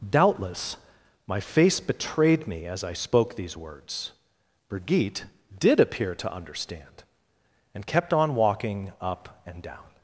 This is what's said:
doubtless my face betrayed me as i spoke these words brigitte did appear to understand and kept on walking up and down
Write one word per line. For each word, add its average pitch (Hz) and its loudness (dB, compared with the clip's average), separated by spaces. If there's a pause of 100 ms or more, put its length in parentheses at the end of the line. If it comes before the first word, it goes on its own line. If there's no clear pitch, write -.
doubtless 117 2 (500)
my 101 -2
face 170 4
betrayed - 2
me 82 -8
as 95 -8
i 87 -6
spoke - 2
these 87 -8
words 76 -12 (580)
brigitte 101 -2 (340)
did 247 6
appear 95 2
to - -6
understand 78 -12 (720)
and 101 -10
kept 170 0
on 156 2
walking 104 0 (100)
up - -8
and 85 -14
down - -16 (140)